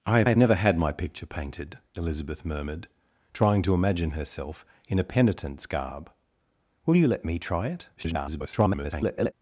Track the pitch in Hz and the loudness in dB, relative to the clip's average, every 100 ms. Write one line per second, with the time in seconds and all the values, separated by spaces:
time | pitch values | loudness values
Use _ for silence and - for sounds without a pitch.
0 | - 113 110 113 120 90 104 85 78 73 | 4 4 6 6 6 6 4 4 0 0
1 | 80 - 80 - 71 73 73 - _ - | -8 -8 -10 -8 -8 -10 -14 -14 _ -6
2 | 85 78 71 76 82 73 73 80 - _ | -4 -4 -6 -8 -6 -6 -6 -8 -12 _
3 | _ _ _ - 107 104 92 90 95 85 | _ _ _ 0 2 4 2 2 2 0
4 | 80 76 73 - 69 - _ _ _ 95 | -2 -4 -8 -8 -10 -12 _ _ _ -2
5 | 90 127 120 - 73 71 - 71 65 71 | 0 2 2 2 -8 -12 -8 -6 -6 -12
6 | 80 _ _ _ _ _ _ _ - 175 | -16 _ _ _ _ _ _ _ 2 4
7 | 147 104 80 82 - 87 117 175 - _ | 4 2 -2 -6 -4 -4 -4 -8 -14 _
8 | 82 80 71 78 73 - 104 101 73 73 | -6 -4 -6 -8 -6 2 2 2 -4 -4
9 | - - - _ | -4 -2 -4 _